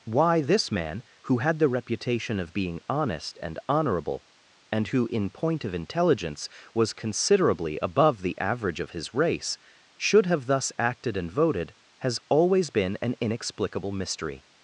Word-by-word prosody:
Why 160 +8 +4
this 190 - +3
man, 90 +2 -3 0.2
who 130 - +2
had 155 +5 +1
the 155 -2 +5
reputation 120 -3 -2
of 85 -2 -7
being 90 -5 -3
honest - - -2
and - - -7
honorable, - - 0 0.5
and 110 -1 0
who 125 -3 +1
in 100 -5 -2
point 160 0 -2
of 100 - -5
intelligence 90 - 0 0.3
was 115 -2 +2
considerably 110 - +2
above 115 - +4
the 90 -1 -3
average 95 -5 -2
of - - -6
his - - -8
race, - - +1 0.4
should 210 0 +6
have 170 -8 +1
thus 135 -2 +1
acted 120 -2 -1
and 85 -3 -4
voted 150 - +1 0.2
has 125 -3 -1
always 175 +3 +5
been 95 -3 0
an 120 +1 -1
inexplicable 110 -4 -3
mystery. 85 -8 -5
115 Hz, 155 wpm, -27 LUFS, 95-150 Hz, 0.5 s, should